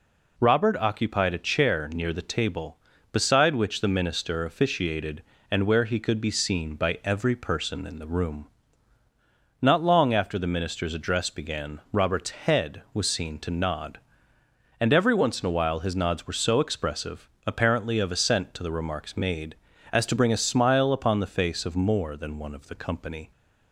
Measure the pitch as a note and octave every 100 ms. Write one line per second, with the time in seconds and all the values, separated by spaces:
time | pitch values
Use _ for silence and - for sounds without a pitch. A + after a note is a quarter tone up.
0 | _ _ _ _ A#2 C#3+ G#3+ G#3+ G#2+ -
1 | A2 G#2 F#2 E2+ - - C3+ E2 D2+ E2
2 | E2+ E2 - - A2 F2 D#2 - _ _
3 | _ A2 - C3+ D#3+ C3+ G#2 - G#2 F#2+
4 | F2 - - E2 E2 - C3+ - F2 D#2+
5 | D#2 D2 _ _ _ G2 G2 A2+ A2 A2+
6 | - A2 A2 - - F2+ D#2 D#2 E2 -
7 | G2 G#2 B2 B2 - D#2+ - - - D#2
8 | D#2+ E2+ E2+ D2+ D2 _ _ _ _ _
9 | _ _ _ _ _ _ B2+ D#3+ E3+ F3
10 | C3+ A2 F#2+ G2 F2 E2+ E2+ - E2+ D#2+
11 | D#2+ F2+ - - D2+ D2+ D2 D2+ _ G2+
12 | F#2+ F2+ - - - D3 D2+ C#2+ - G#2+
13 | G2 - E2 D#2 - E2+ F#2 D#2 D2 -
14 | _ _ _ _ _ _ _ _ A2+ D3+
15 | A3 A3 C3 - F#2+ E2+ D#2+ E2 F#2 F2+
16 | F2 E2 - - - A#2 D#3 - D#2+ -
17 | E2+ E2+ _ _ - - A2+ A#2 A2 A2+
18 | F#2+ F2+ - G#2+ - - F2 E2 E2 D2
19 | - - F#2+ D#2+ D#2+ - _ _ - A#2
20 | - A#2 A#2+ G#2+ - B2+ A#2+ C3 C3+ C3+
21 | A#2+ G#2 F#2+ - F2+ - F2+ F2 F#2 G#2+
22 | D#2 D2 D#2 D2+ D2+ C#2+ - - - E2+
23 | E2 D#2+ D#2 _ _ _ _